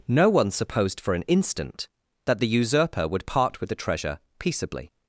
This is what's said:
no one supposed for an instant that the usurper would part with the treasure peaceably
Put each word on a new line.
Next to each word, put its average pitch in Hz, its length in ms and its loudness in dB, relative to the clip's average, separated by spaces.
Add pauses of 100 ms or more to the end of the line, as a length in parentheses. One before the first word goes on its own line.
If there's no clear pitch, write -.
no 156 220 4
one 127 220 2
supposed 101 480 -2
for - 140 -2
an 87 100 -2
instant - 640 -2 (380)
that 104 140 0
the 120 80 0
usurper 117 600 2
would 92 180 -2
part - 340 0
with 107 100 -6
the 110 60 -2
treasure 78 440 -4 (180)
peaceably - 540 -4 (160)